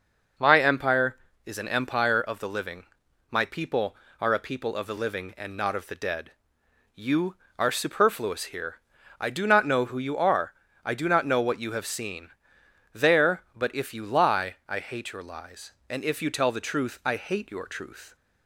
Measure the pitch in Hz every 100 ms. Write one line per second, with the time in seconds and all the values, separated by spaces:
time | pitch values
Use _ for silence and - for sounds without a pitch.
0 | _ _ _ _ 131 156 139 135 135 127
1 | 127 - _ _ - 104 107 123 127 120
2 | 117 113 113 107 98 104 92 87 - _
3 | _ _ _ 113 110 - 160 131 101 -
4 | - _ 113 107 - 131 117 107 98 104
5 | 113 101 92 - 98 98 101 98 - 90
6 | 95 82 80 _ _ _ _ _ _ -
7 | 113 151 180 - _ - 120 - 147 -
8 | 214 214 110 87 - 90 82 - _ _
9 | - - 117 131 208 208 143 131 123 127
10 | 135 143 180 117 82 _ _ _ - 123
11 | 170 170 143 127 120 107 113 113 - -
12 | 110 87 85 _ _ _ _ _ _ 110
13 | 147 165 156 185 _ 113 120 135 131 110
14 | 104 139 170 101 92 - - 98 - 120
15 | 117 98 87 82 87 90 - _ _ 131
16 | 143 147 156 - 127 113 - 151 123 -
17 | 127 117 - 202 208 98 87 - - -
18 | - _ _ _